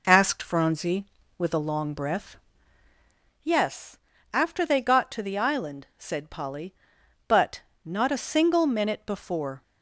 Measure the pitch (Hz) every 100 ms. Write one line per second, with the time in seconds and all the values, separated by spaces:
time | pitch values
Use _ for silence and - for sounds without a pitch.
0 | - 185 196 - - 170 160 160 175 190
1 | 202 _ _ _ 170 160 151 151 151 147
2 | 143 185 - - _ _ _ _ _ _
3 | _ _ _ _ 302 330 151 - - -
4 | _ _ _ 240 302 - 339 277 240 254
5 | - - 196 196 240 294 156 143 - _
6 | - 151 156 - 139 143 180 _ _ _
7 | _ _ _ 214 143 - _ _ 160 190
8 | 262 277 - 311 339 339 311 220 208 208
9 | - 202 - 170 143 135 _ _